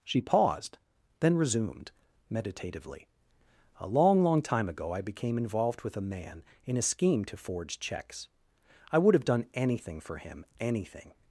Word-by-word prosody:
She -, -, +1 dB
paused, -, -, +2 dB, 0.4 s
then 165 Hz, +2 st, +5 dB
resumed, 115 Hz, -, -1 dB, 0.4 s
meditatively, 100 Hz, -5 st, -8 dB, 0.7 s
"A -, -, -9 dB
long 185 Hz, +8 st, +6 dB
long 165 Hz, -3 st, +4 dB
time 125 Hz, -8 st, -1 dB
ago 85 Hz, 0 st, -7 dB
I 90 Hz, +2 st, -4 dB
became 110 Hz, +4 st, -4 dB
involved 115 Hz, +1 st, -1 dB
with 110 Hz, -, -7 dB
a 100 Hz, -2 st, -5 dB
man 85 Hz, -3 st, -11 dB, 0.2 s
in 125 Hz, -, -3 dB
a 125 Hz, -, 0 dB
scheme 170 Hz, -, +2 dB
to -, -, -12 dB
forge 85 Hz, -5 st, -8 dB
checks. -, -, -8 dB, 0.6 s
I 155 Hz, -, +4 dB
would 205 Hz, +6 st, +7 dB
have 180 Hz, -, +4 dB
done 120 Hz, -4 st, +2 dB
anything 120 Hz, -10 st, -2 dB
for 80 Hz, -, -11 dB
him, -, -, -15 dB
anything." 115 Hz, -4 st, -5 dB
115 Hz, 160 wpm, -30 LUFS, 95-140 Hz, 0.7 s, would